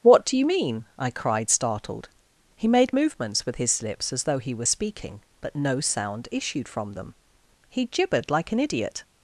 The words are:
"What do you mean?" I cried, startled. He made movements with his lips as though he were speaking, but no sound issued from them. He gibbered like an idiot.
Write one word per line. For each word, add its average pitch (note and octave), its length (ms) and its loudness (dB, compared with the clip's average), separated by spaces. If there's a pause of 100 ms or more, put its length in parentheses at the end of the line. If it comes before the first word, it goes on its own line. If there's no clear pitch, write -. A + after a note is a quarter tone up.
"What A#3+ 240 10
do - 100 -2
you C4+ 120 2
mean?" D#3+ 380 0 (120)
I B2+ 140 -2
cried, A2+ 400 -2
startled. - 580 -2 (480)
He A3 120 -2
made B3 280 4
movements C4 520 -2
with A#2+ 100 -4
his A#2+ 260 -2
lips - 300 -6
as B2+ 120 -4
though C#3+ 140 0
he B2 160 -6
were A#2 140 -4
speaking, - 560 -4 (180)
but - 160 -10
no C#3 240 0
sound G#2+ 520 -4
issued D#3 360 -6
from G#2 260 -8
them. G#2+ 220 -14 (540)
He B3+ 160 -2
gibbered B3 440 -2
like D3+ 220 0
an A3 80 0
idiot. C#3+ 460 -4 (180)